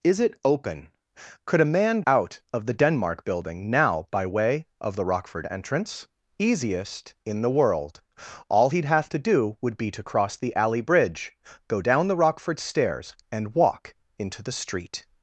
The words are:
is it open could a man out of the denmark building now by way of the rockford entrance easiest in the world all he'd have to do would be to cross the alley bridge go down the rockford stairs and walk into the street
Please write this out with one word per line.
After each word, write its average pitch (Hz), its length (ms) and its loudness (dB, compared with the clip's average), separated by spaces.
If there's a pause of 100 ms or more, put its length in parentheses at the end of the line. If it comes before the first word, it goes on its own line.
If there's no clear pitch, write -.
is 185 160 4
it 233 240 0
open 120 460 0 (560)
could 165 160 4
a 151 40 6
man 208 400 2
out 127 360 2 (100)
of 110 140 -4
the 120 80 -2
denmark 113 500 2
building 90 460 -6
now 117 400 2
by 95 160 -2
way 110 400 0 (160)
of 101 140 -4
the 98 100 -2
rockford 90 440 -4
entrance 135 560 -6 (320)
easiest 123 760 -2 (100)
in 104 160 -4
the 120 100 2
world 101 520 0 (480)
all 113 180 6
he'd 160 180 0
have 156 240 2
to 151 100 -4
do 135 420 2
would 117 160 -4
be 107 140 -4
to 110 100 -12
cross 101 340 -2
the 120 200 -6
alley 113 260 0
bridge 123 520 0 (340)
go 101 140 -2
down 135 260 2
the 196 80 0
rockford 160 420 0
stairs - 580 -2 (160)
and 110 220 -6
walk - 400 0 (240)
into 98 240 -8
the 127 100 -8
street - 540 -8 (160)